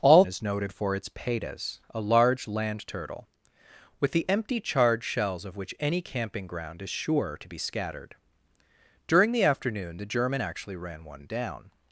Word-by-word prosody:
All 160 +7 +11
is - - -6
noted 100 -2 -2
for 100 0 -2
its 100 0 -4
petas, 120 -3 -5
a 110 - -4
large 115 +4 +5
land 110 0 -3
turtle, - - -8 0.7
with 140 -1 +2
the 165 +1 +1
empty 220 +5 +1
charred 120 - +3
shells 95 -3 -1
of 95 -1 -10
which 100 -1 -7
any 160 +5 +1
camping 115 - -5
ground 85 0 -8
is 95 - -7
sure - - 0
to - - -14
be - - -12
scattered. - - -5 0.9
During 190 +8 +7
the 235 -5 +3
afternoon 105 - +1
the 105 - -7
German 125 +4 0
actually 95 0 -5
ran 85 -2 -10
one 70 -2 -15
down. - - -6
110 Hz, 170 wpm, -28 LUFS, 95-135 Hz, 0.9 s, All